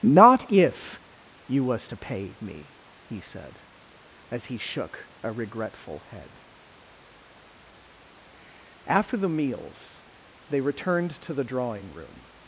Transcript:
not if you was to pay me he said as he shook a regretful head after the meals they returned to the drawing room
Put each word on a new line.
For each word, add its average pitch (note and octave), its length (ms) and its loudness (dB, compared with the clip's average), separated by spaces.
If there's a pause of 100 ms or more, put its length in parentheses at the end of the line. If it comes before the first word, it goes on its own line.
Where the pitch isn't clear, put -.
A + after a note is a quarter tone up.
not G#3 500 10
if - 480 2 (460)
you C3+ 180 0
was B2 240 -2
to A#2 100 -10
pay G2 440 -8
me D#2+ 380 -12 (260)
he G#2+ 160 -10
said E2 400 -14 (680)
as A#2+ 160 -8
he B2 100 -8
shook - 520 -8 (140)
a A2+ 100 -4
regretful A2 760 -8
head - 320 -18 (2500)
after G3+ 300 0
the F#3+ 120 0
meals C3+ 760 -4 (460)
they C#3+ 120 0
returned F3 500 0
to D3+ 240 -10
the C3+ 100 -2
drawing A#2 480 -4
room B1+ 340 -16 (220)